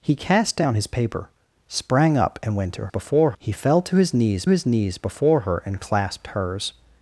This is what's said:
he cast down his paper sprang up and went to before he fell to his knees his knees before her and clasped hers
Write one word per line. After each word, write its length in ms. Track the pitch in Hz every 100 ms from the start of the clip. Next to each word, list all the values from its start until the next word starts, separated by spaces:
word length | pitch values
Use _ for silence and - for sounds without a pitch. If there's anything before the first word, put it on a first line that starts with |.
he 140 | -
cast 400 | 143 - 196 226
down 200 | - 156
his 120 | 110 104
paper 420 | - 113 90 - _ _ _ _
sprang 500 | - - 127 160 143
up 220 | 95 -
and 140 | 113
went 180 | 101 95
to 140 | - 101
before 460 | 98 - 147 156 104
he 140 | -
fell 300 | 98 135 165
to 140 | 180 180
his 180 | 180
knees 300 | 123 110 98 185
his 180 | 185 123
knees 300 | 113 101 90
before 460 | 98 - 143 160
her 200 | 101 87
and 160 | - 98
clasped 480 | - 104 98 - -
hers 440 | 104 92 95 - - _ _